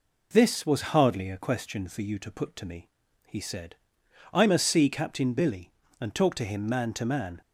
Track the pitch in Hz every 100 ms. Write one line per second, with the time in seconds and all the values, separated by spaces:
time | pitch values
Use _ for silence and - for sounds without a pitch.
0 | _ _ _ 208 240 - - 139 - 160
1 | 131 101 95 95 - 120 - 110 92 -
2 | 104 104 - - 151 - 95 85 - _
3 | _ _ _ 107 - 90 82 - _ _
4 | _ _ - 170 214 170 - 175 143 -
5 | 147 - 131 117 165 95 87 _ _ _
6 | 113 - 185 - 104 101 104 127 117 107
7 | 117 143 92 87 _